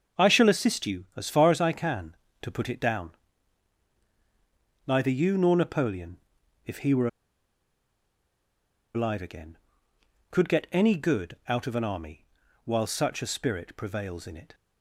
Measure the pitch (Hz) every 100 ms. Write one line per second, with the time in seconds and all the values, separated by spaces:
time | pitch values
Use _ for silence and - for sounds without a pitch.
0 | _ - 190 - 220 185 240 - 110 92
1 | 92 - 98 147 160 165 165 - 170 113
2 | 82 - _ _ - 104 120 113 120 110
3 | 85 _ _ _ _ _ _ _ _ _
4 | _ _ _ _ _ _ _ _ - 135
5 | 131 131 180 196 175 175 165 - 123 95
6 | 85 87 _ _ _ _ - - 139 131
7 | 120 _ _ _ _ _ _ _ _ _
8 | _ _ _ _ _ _ _ _ _ 117
9 | 117 104 90 82 80 82 _ _ _ _
10 | _ _ _ - 170 160 - 175 220 180
11 | 165 117 87 - - 123 127 120 110 95
12 | 80 76 _ _ _ _ - 113 107 -
13 | 143 - 123 - 139 92 - - 107 104
14 | 98 87 - 80 - - _ _